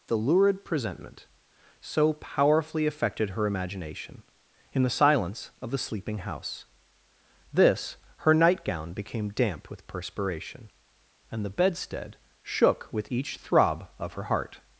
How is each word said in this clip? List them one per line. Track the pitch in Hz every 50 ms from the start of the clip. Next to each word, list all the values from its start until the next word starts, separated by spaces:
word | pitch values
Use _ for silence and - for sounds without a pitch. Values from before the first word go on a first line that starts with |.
| _
The | - 117
lurid | 107 110 127 165 185 196 202 190 196 _
presentment | - 170 143 113 101 78 - - - - - - _ _ _ _ _ _ _ _ _ _ _
so | - - - 156 151 156 151
powerfully | - - - - - 143 147 151 156 151 - - 160 156
affected | 151 147 - - 104 - - 110 98
her | 92 110 107
imagination | 104 101 95 92 90 98 95 85 78 80 - - - - - - _ _ _ _ _ _ _ _ _ _
in | 135 127
the | 123
silence | - - 147 147 151 123 95 85 104 - - - _ _
of | - 117
the | 131 131
sleeping | - - - 101 - - 110 101
house | 85 101 80 71 - - - - - _ _ _ _ _ _ _ _ _ _ _ _ _ _ _ _ _ -
this | 170 190 131 98 - - - - - _ - _
her | _ - 156 156
nightgown | 160 165 170 185 - - - 90 80 78 85 87
became | 104 101 - - 113 107 104
damp | 101 - 123 104 82 82 - -
with | 104 - _
perspiration, | - - 110 - - _ - 101 95 87 98 - - - 117 113 104 _ _ _ _ _ _ _ _ _ _ _ _
and | 123 113 104
the | 101
bedstead | 104 - 175 196 170 - - - - 65 - - - _ _ _ _ _ _
shook | - - - 240 - 98 - - -
with | - 110 - -
each | 123 120 143 - -
throb | - - - 175 156 113 82 78 80 92 - -
of | - 90 92
her | - 98 95
heart. | 95 120 - - - - - _ _ _